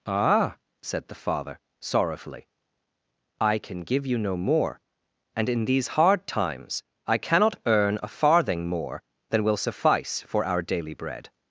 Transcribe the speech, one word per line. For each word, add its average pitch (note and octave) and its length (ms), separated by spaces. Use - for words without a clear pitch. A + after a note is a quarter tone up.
"Ah," A#2 500
said - 260
the E2+ 80
father, C#2+ 440
sorrowfully, D#2+ 680
"I A2 200
can F2+ 220
give C3+ 240
you B2+ 120
no G2+ 180
more, F#2+ 460
and A2 120
in A#2+ 180
these C3 340
hard F#3 260
times D#2 580
I A2+ 120
cannot F#3+ 480
earn G#2 360
a G#2 60
farthing A2+ 600
more D#2+ 360
than A2 140
will G#2 140
suffice - 680
for - 200
our F2+ 200
daily E2 320
bread." C#2 340